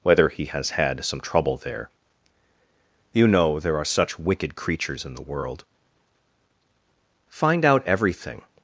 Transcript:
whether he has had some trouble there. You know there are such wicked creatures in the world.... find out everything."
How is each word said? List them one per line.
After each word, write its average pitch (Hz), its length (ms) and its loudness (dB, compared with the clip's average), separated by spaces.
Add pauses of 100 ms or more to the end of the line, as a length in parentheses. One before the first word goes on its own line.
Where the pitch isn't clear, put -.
whether 85 260 6
he 76 160 -6
has 73 260 -6
had 67 340 -2
some 69 140 -6
trouble 71 440 0
there. 113 260 -10 (1200)
You 117 140 6
know 82 320 4
there 80 180 -2
are 76 80 -4
such - 340 -2
wicked 85 360 -2
creatures - 500 -6
in 65 100 -12
the 62 60 -14
world.... 67 440 -10 (1600)
find 160 380 0
out 135 200 4
everything." 95 560 -2 (220)